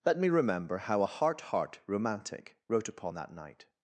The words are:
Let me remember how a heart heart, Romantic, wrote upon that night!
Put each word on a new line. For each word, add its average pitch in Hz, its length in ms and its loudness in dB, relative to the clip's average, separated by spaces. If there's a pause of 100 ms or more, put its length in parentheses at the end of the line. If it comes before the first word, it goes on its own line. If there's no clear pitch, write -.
Let 170 140 4
me 185 120 2
remember 95 500 2
how 104 240 2
a 98 40 6
heart 156 360 0 (100)
heart, 82 360 -2
Romantic, 107 680 -4 (120)
wrote 113 180 2
upon 85 280 -8
that 82 180 -10
night! 78 360 -16 (160)